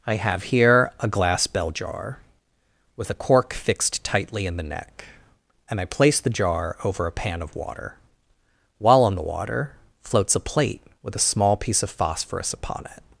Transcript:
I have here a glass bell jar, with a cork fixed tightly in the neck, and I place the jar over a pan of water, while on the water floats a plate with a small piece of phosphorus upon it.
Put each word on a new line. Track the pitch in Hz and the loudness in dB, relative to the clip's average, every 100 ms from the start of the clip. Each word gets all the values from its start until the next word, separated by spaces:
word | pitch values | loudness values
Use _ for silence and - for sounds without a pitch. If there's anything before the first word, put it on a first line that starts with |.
| - | -4
I | |
have | 107 107 92 | -2 -2 -2
here | - 123 120 123 127 - | 0 4 6 6 4 -2
a | 113 | -2
glass | 101 90 90 | 2 2 2
bell | - 95 82 | 0 -2 -4
jar, | 78 - - - 135 _ _ _ _ _ _ _ - | -6 -8 -8 -10 -12 _ _ _ _ _ _ _ -10
with | 104 | -8
a | - | -6
cork | - 127 - | 4 4 4
fixed | - - - - - | -4 -2 -2 -2 -4
tightly | - 98 95 107 92 | -2 -2 -2 -6 -4
in | 85 | -4
the | |
neck, | 78 78 - - - - _ _ _ _ _ | -6 -8 -12 -20 -20 -20 _ _ _ _ _
and | 104 | -6
I | |
place | 92 - 147 147 | -6 2 2 2
the | 127 | -2
jar | 110 92 82 85 - | 0 -2 -2 -4 -4
over | 104 92 | -6 -4
a | 85 | -4
pan | - 104 85 | -4 -6 -6
of | 78 | -8
water, | - - - - - _ _ _ _ _ _ _ _ | -10 -10 -12 -14 -16 _ _ _ _ _ _ _ _
while | 107 131 | 6 8
on | 113 | 6
the | 92 | 2
water | 80 82 104 113 147 - _ _ | -4 -6 -4 -4 -6 -10 _ _
floats | - 110 95 | 0 0 2
a | - | 0
plate | - - 131 - _ _ | 0 -2 -2 -4 _ _
with | 110 | -12
a | 107 - | -2 -2
small | 107 101 | 2 2
piece | 104 - 104 | 2 0 -2
of | - | -2
phosphorus | - 80 82 - 90 - | -2 -4 -2 -6 -6 -6
upon | - - - - - | -8 -8 -8 -10 -20
it. | _ _ | _ _